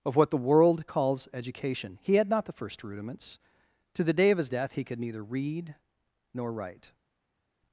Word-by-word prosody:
Of 140 -1 -3
what 155 0 +6
the 155 - +2
world 155 +4 +5
calls 135 -1 -1
education 125 -5 -7
he 195 - +2
had 210 0 +5
not 220 -2 +1
the - - -11
first 110 -4 -11
rudiments; 105 +2 -12 0.6
to 180 - 0
the 165 -1 +2
day 190 +3 +6
of 205 - +5
his 150 -6 -3
death 130 +1 -3
he 140 - -4
could 125 -2 -9
neither 115 -2 -7
read 145 +8 -6 0.6
nor 120 -2 -6
write. 105 -5 -11
135 Hz, 185 wpm, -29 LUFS, 120-165 Hz, 0.6 s, what